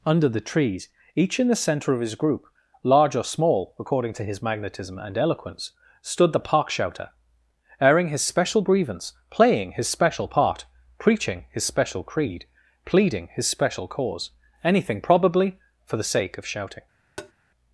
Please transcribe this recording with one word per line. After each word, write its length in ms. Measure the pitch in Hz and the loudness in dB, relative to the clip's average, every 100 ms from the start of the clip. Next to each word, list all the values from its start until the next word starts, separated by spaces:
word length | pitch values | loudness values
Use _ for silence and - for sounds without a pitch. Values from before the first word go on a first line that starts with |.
Under 220 | 160 165 147 | 2 4 4
the 140 | 110 | 0
trees, 480 | - 165 131 92 - _ _ | -2 0 0 -2 -10 _ _
each 240 | - 185 - | 0 0 2
in 80 | 247 | 2
the 80 | |
centre 380 | 226 - 147 - | 2 0 -2 0
of 80 | 127 | 0
his 140 | 117 | -2
group, 320 | 110 151 123 _ _ _ _ | -2 0 0 _ _ _ _
large 320 | 123 139 151 | 4 6 6
or 80 | 131 | 0
small 520 | - - 165 113 90 - | -4 0 2 2 -2 -10
according 360 | 113 135 117 | -4 -2 -2
to 100 | 107 | -6
his 180 | 104 98 | -8 -6
magnetism 560 | 113 110 101 - 92 92 | -4 -4 -6 -10 -12 -12
and 180 | 101 | -8
eloquence, 580 | 98 160 147 - 87 - _ _ _ | -2 -2 -2 -8 -14 -16 _ _ _
stood 320 | - - 175 | -12 2 4
the 60 | 151 | 4
park 320 | - 156 - | 0 0 0
'shouter,' 400 | - 95 - - _ _ _ _ _ _ _ | -2 -4 -4 -14 _ _ _ _ _ _ _
airing 280 | 135 165 175 | 4 4 2
his 160 | 143 | -2
special 400 | - - 185 220 | -2 0 0 0
grievance, 500 | 190 190 139 87 - _ _ | 2 0 0 -6 -12 _ _
playing 440 | - 147 113 90 | 4 4 4 -2
his 140 | 82 117 | -6 -6
special 400 | - 170 - 98 | 0 0 0 -2
part, 380 | - 110 92 - _ _ _ | 2 2 0 -12 _ _ _
preaching 480 | - 226 - 87 - | 2 2 -2 -6 -10
his 120 | 113 | -6
special 400 | - - 127 92 | -4 -2 -2 -4
creed, 440 | - 160 135 87 - _ _ _ | -6 -4 -4 -6 -16 _ _ _
pleading 460 | - 180 202 95 85 | 0 2 2 -2 -8
his 140 | - - | -6 -6
special 400 | - 139 - 92 | -2 -2 -2 -8
cause, 440 | - 120 - - _ _ _ | -6 -6 -6 -12 _ _ _
anything, 380 | 165 196 - 101 | 0 0 0 -6
probably, 580 | - 175 185 175 190 185 _ _ | 2 4 4 2 -2 -6 _ _
for 120 | _ 113 | _ -6
the 120 | - | -2
sake 300 | - 95 - | -2 -2 -8
of 80 | - | -10
shouting. 340 | 107 98 - _ _ _ - - _ _ _ _ | -8 -10 -14 _ _ _ -18 -18 _ _ _ _